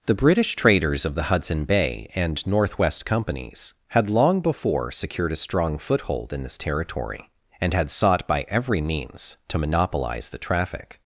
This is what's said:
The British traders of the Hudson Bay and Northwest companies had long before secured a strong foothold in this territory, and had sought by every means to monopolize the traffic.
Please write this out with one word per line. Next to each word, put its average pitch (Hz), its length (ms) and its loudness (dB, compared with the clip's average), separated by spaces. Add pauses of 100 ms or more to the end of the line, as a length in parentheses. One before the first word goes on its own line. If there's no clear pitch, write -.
The 110 80 4
British 143 420 2
traders 80 480 4
of 73 120 -2
the 80 80 0
Hudson 80 420 0
Bay 69 500 0
and 85 320 -2
Northwest 98 580 0
companies 69 680 -4 (160)
had 110 200 2
long 143 300 4
before 82 520 0
secured 82 420 -2
a - 20 0
strong 80 420 0
foothold 73 540 -4
in 69 120 -4
this 65 140 -6
territory, 71 720 -4 (300)
and 90 140 0
had 82 180 0
sought 92 340 4
by 73 220 0
every 117 320 0
means 76 560 -4 (140)
to - 80 -2
monopolize 76 720 0
the - 80 -12
traffic. - 640 -4 (120)